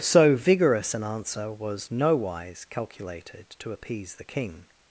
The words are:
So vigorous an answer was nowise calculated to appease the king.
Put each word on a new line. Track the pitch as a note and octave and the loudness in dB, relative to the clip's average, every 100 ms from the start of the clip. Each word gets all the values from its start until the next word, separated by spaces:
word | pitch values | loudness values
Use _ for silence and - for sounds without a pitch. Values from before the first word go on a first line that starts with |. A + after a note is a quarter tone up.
So | - F3 D3+ | 6 8 8
vigorous | C3 F3 F#3 E3 A2 - | 6 4 4 6 4 0
an | A2+ | -6
answer | G#2+ A2 G#2+ A2 G#2+ | -6 -6 -8 -8 -8
was | G#2+ G#2+ G2+ - | -8 -6 -6 -6
nowise | A#2 D3+ D#3 G2 E2+ F2 F2 | 0 2 2 0 -6 -12 -14
calculated | - - A2 - F#2+ E2+ - - - - | -10 -8 -8 -10 -10 -10 -14 -20 -20 -14
to | A#2 | -12
appease | G#2 - A2+ F#2 | -12 -10 -10 -10
the | - | -14
king. | - C#3+ A2+ E2 F2+ _ _ | -10 -8 -8 -12 -20 _ _